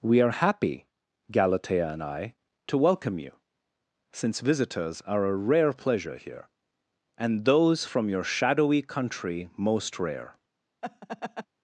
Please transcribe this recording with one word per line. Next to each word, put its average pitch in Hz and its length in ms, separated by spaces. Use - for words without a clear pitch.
"We 117 160
are 120 120
happy, 117 580
Galatea 92 600
and 78 120
I, 78 340
to 147 100
welcome 135 420
you, 67 140
since - 260
visitors 120 680
are 101 200
a 98 100
rare 139 380
pleasure 95 420
here, - 320
and 113 260
those 160 420
from 107 240
your 95 140
shadowy 143 580
country 90 760
most 104 420
rare." 69 400